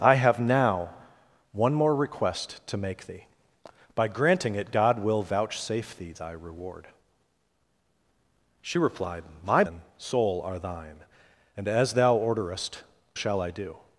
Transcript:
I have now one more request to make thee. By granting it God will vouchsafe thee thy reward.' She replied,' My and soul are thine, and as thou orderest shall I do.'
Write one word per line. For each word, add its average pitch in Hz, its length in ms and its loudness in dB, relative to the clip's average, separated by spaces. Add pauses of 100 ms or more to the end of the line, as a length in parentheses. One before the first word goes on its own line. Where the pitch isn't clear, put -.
I 131 120 8
have 123 240 4
now 117 500 2 (600)
one 120 240 0
more 151 200 2
request - 680 -4
to - 120 -8
make 95 280 -8
thee. 92 220 -16 (680)
By 110 140 2
granting 123 480 0
it 101 160 -4
God 117 260 4
will 107 240 0
vouchsafe 107 760 -4
thee 85 180 -12
thy 82 180 -12
reward.' 82 560 -14 (1800)
She - 160 -4
replied,' 90 440 -2 (220)
My 127 180 4
and 85 180 -2 (160)
soul 104 480 0
are 92 160 -6
thine, 80 460 -10 (520)
and 101 100 -4
as 113 280 2
thou 123 200 6
orderest 107 680 -2 (320)
shall 101 260 -2
I 87 120 -4
do.' 90 260 -10 (220)